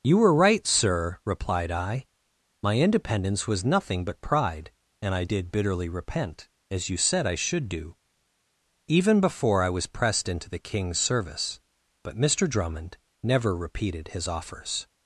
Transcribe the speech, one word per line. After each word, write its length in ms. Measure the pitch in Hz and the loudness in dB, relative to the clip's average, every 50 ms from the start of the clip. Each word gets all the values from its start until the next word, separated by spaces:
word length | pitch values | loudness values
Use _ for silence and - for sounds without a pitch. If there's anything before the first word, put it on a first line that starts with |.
| - | 6
"You 140 | 123 170 | 6 6
were 160 | 214 233 196 151 | 8 8 6 8
right, 320 | 151 180 202 226 202 - | 8 6 6 6 4 2
sir," 540 | - - - - 98 90 85 85 87 90 - _ | 0 2 4 4 4 2 2 0 -2 -4 -4 _
replied 440 | 107 92 - - - 92 87 85 82 | -4 -2 -2 -2 -2 0 0 0 -2
I;' 380 | 85 85 87 98 113 131 - _ _ _ _ _ _ _ _ _ _ _ - | -2 -2 -2 -2 -4 -6 -6 _ _ _ _ _ _ _ _ _ _ _ 0
my 160 | 101 107 120 | 2 4 4
independence 680 | 156 202 214 214 - - 113 101 92 95 101 98 - | 4 4 4 2 0 0 -2 0 0 0 -2 -2 0
was 180 | - 107 90 87 | -2 -2 0 2
nothing 400 | 127 175 196 - - 98 90 90 | 2 2 2 0 -2 -4 -4 -4
but 160 | 90 85 _ | -4 -6 _
pride; 520 | - - 147 151 135 87 80 78 78 - _ _ _ _ _ _ | -2 0 0 2 0 0 -4 -8 -14 -16 _ _ _ _ _ _
and 140 | - 98 95 | -4 -2 0
I 120 | 92 | 0
did 280 | 90 90 110 98 90 87 | 0 0 -2 -2 -2 -2
bitterly 380 | - 104 101 101 92 90 90 85 | -2 0 0 0 0 0 -2 -4
repent, 580 | 85 87 - - - 165 135 90 73 - - _ _ _ _ _ | -6 -6 -8 -6 -4 -4 -4 -4 -8 -14 -20 _ _ _ _ _
as 180 | 98 92 - - | -6 -4 -4 -4
you 80 | 95 | -2
said 300 | 87 - - 180 185 143 | -2 0 0 0 0 0
I 80 | 90 87 | -2 -2
should 320 | - - - 175 175 139 | -2 -4 -2 -2 -4 -4
do, 300 | 98 87 80 80 82 - _ _ _ _ _ _ _ _ _ _ _ _ _ _ _ _ _ _ - | -4 -6 -8 -8 -12 -16 _ _ _ _ _ _ _ _ _ _ _ _ _ _ _ _ _ _ 2
even 320 | 151 175 180 214 220 208 | 2 4 4 6 4 4
before 420 | 190 180 - - - 117 101 95 | 4 2 0 0 2 2 4 4
I 60 | 92 90 | 2 2
was 180 | 90 90 - | 0 -2 -4
pressed 400 | - - - 120 113 101 - - | -6 -4 -2 0 0 0 -2 -4
into 220 | 92 87 87 - - | -4 -6 -6 -8 -10
the 100 | - - | -12 -12
king's 400 | _ - - 104 92 87 85 - | _ -6 -4 -4 -4 -2 -2 -2
service, 600 | - - 127 120 98 78 - - - - - - _ _ _ _ _ _ _ _ | 0 0 0 -2 -2 -4 -8 -8 -8 -8 -8 -14 _ _ _ _ _ _ _ _
but 140 | _ - - | _ -12 -2
Mister 320 | 110 135 151 - - 196 160 | 0 0 0 2 0 0 0
Drummond 480 | 120 107 87 82 80 78 82 85 - _ _ _ _ _ | 0 -2 -2 -2 -6 -8 -10 -12 -14 _ _ _ _ _
never 340 | - 110 131 131 117 107 90 | -2 0 0 2 2 0 -2
repeated 520 | 85 87 80 _ - 110 98 80 82 80 - | -2 -6 -8 _ -4 -4 -4 -4 -6 -10 -10
his 180 | - 92 85 | -8 -6 -6
offers." 640 | 90 82 82 - - - - - - - - - _ _ _ _ | -4 -6 -6 -8 -12 -16 -14 -10 -8 -8 -8 -8 _ _ _ _